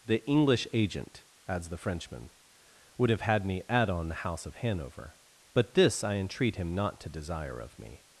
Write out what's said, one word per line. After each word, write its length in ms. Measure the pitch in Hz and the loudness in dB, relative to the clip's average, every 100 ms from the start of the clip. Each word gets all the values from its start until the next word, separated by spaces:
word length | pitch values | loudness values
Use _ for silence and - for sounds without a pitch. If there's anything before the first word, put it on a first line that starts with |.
"The 200 | 117 110 | 2 0
English 420 | - 147 143 120 - | 4 4 6 4 2
agent," 520 | 117 101 73 - - - _ - | 0 0 -2 -10 -16 -20 _ -6
adds 220 | 90 85 | -6 -4
the 80 | 85 | -6
Frenchman, 540 | 107 85 - 60 60 - _ _ - - - - | -4 -6 -8 -12 -14 -20 _ _ -20 -20 -18 0
"would 120 | 123 | 2
have 120 | 110 | 2
had 240 | - 107 | 2 2
me 160 | 98 95 - | 0 -4 0
add 200 | 123 107 | 2 2
on 200 | 87 82 | 0 -2
the 60 | |
house 300 | - 92 82 | -4 -6 -6
of 100 | - | -10
Hanover, 640 | - 117 92 65 - - - - _ - | -6 -2 -2 -6 -12 -18 -20 -20 _ 0
but 200 | 123 117 | 0 2
this 300 | - 170 - | 6 4 4
I 120 | 104 | -2
entreat 400 | 101 95 - 120 | -2 -2 0 0
him 180 | 95 85 | 0 -2
not 260 | 90 101 - | 0 -2 -4
to 80 | 85 | -12
desire 500 | 76 76 80 71 60 | -10 -6 -6 -6 -8
of 180 | 58 - | -12 -14
me." 260 | 55 60 - _ | -16 -16 -20 _